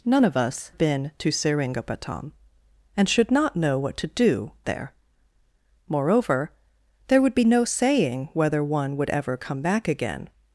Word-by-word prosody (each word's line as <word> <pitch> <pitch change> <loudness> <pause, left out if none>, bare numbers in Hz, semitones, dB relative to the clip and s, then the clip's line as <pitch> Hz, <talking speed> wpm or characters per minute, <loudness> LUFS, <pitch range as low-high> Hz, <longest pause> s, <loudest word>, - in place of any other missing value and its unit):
None 255 +1 +5
of 195 - 0
us 125 0 -2
been 145 -2 -1
to 160 - 0
Seringapatam, 145 -6 -3 0.7
and 200 -1 +4
should 235 +2 +3
not 285 -4 +2
know 150 -6 +1
what 135 0 -5
to 180 - -4
do 230 +8 +1
there. - - -6 1.0
Moreover, 155 - +1 0.6
there 265 0 +6
would 270 -3 +2
be 245 -1 +4
no 240 +1 +5
saying 230 - +1
whether 155 -2 +1
one 145 -2 -2
would 145 -1 -2
ever 135 -3 -2
come 135 +2 -8
back 190 +2 0
again. 75 - -4
155 Hz, 155 wpm, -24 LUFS, 140-230 Hz, 1.0 s, there